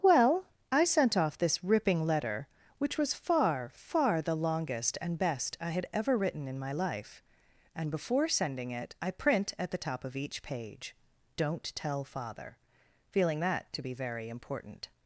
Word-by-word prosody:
Well, 350 -1 +8 0.3
I 285 +5 +7
sent 305 -10 +5
off 160 -5 +2
this 170 +1 +2
ripping 195 -5 +3
letter, 140 -6 0 0.3
which 285 +2 -1
was 295 -2 +2
far, 165 - +2
far 260 - +2
the 165 +1 -1
longest 160 -8 0
and 170 0 -3
best 160 -7 0
I 170 - -3
had 180 +1 -1
ever 230 +4 +2
written 185 - -1
in 130 0 -6
my 135 0 -5
life; 150 - -4 0.5
and 160 -2 -3
before 250 - +1
sending 130 - +1
it 120 0 -7
I 185 - 0
print 200 -1 +2
at 180 0 -4
the - - 0
top 130 -6 -5
of 130 0 -7
each 140 +1 -5
page, 115 -7 -9 0.4
"Don't 160 +1 -2
tell 140 -2 -3
father," 120 -5 -9 0.5
feeling 165 -5 +2
that 185 +1 -1
to 150 - -4
be 130 -2 -6
very 115 -3 -5
important. 115 +1 -9
160 Hz, 170 wpm, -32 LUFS, 135-205 Hz, 0.5 s, Well